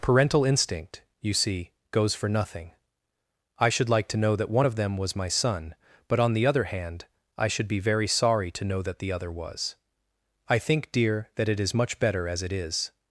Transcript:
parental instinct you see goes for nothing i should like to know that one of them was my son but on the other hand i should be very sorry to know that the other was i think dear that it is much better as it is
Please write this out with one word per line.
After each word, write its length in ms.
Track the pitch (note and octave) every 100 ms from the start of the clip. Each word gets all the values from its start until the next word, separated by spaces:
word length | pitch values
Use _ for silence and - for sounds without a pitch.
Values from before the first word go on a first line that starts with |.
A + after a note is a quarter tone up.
parental 440 | - B2+ C#3+ D#3
instinct 580 | C3 C#3 - E2+ D#2+ - _ _
you 100 | G#2+
see 400 | G2 - F#2 F2 _ _
goes 240 | A2+ G#2+
for 120 | - G#2+
nothing 440 | G#2+ G2+ - E2 _ _ _ _ _ _ _ _ _
i 100 | A#2+
should 180 | - A#2
like 200 | A2 -
to 100 | A2
know 180 | G#2+
that 140 | G#2 G#2
one 180 | A2+
of 120 | C#3 A2
them 200 | G2+ F#2+
was 200 | F#2+ G2+
my 100 | F#2
son 480 | - B2+ F#2 E2 - _ _ _
but 140 | A#2
on 120 | A#2+
the 140 | A2 B2
other 180 | C#3
hand 420 | G#2 F#2+ E2+ E2+ - _ _ -
i 120 | A2
should 180 | - G#2
be 140 | G#2
very 260 | G#2+ G#2+ G#2+
sorry 420 | - A#2+ A2 F2+
to 120 | -
know 160 | G2+ F#2+
that 200 | F#2 F2+
the 100 | G2
other 180 | F2+ F2
was 460 | E2+ E2 - - - _ _ _ _ _ _ -
i 80 | A#2
think 360 | - D#3 -
dear 360 | A#2+ A2+ G#2+ A2
that 140 | - A2
it 100 | G#2
is 160 | G2
much 260 | A#2 A#2+ -
better 280 | A#2 F#2+ F2
as 160 | F2+
it 100 | F#2
is 380 | F#2+ E2 - - _ _